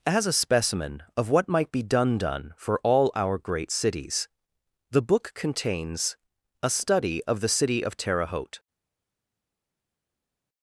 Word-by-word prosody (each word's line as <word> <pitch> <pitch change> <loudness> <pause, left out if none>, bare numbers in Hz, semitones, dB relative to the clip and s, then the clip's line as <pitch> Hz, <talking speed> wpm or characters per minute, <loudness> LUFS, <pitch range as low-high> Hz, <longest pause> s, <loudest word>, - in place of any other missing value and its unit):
As 225 +1 +3
a 180 - 0
specimen 90 - +2
of 120 -2 -1
what 175 +7 +4
might 160 -3 +1
be 130 -2 -2
done 125 +2 +2
done 75 -5 -5
for 105 +5 -2
all 130 +3 +5
our 95 0 -1
great - - -5
cities, - - -1 0.6
the 140 +3 +4
book 205 - +1
contains 85 - -2 0.5
"A - - +1
Study 80 0 +1
of 115 -3 -2
the 115 - 0
City 125 -3 +3
of - - -5
Terre 85 -3 -1
Haute." - - -8
115 Hz, 140 wpm, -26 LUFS, 90-135 Hz, 0.6 s, all